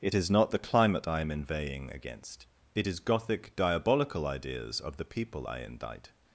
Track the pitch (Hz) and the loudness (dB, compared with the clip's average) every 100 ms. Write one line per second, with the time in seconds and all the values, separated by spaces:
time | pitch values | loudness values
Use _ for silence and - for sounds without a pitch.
0 | 98 101 85 104 110 101 - 120 110 85 | 2 2 6 6 6 2 2 4 6 4
1 | - 80 78 76 71 78 73 67 67 - | 0 -2 -2 -4 -4 -4 -4 -6 -10 -10
2 | 64 58 - - - _ _ 110 101 82 | -10 -12 -14 -18 -20 _ _ -2 -2 -2
3 | - 113 113 107 - - 90 85 110 139 | 2 2 2 -4 -4 0 2 4 4 2
4 | 143 85 71 69 67 62 57 55 73 67 | 2 -2 -4 -4 -6 -8 -8 -8 -8 -8
5 | - - 113 78 60 62 58 60 57 53 | -8 -6 -6 -8 -8 -8 -10 -10 -10 -12
6 | - _ _ | -18 _ _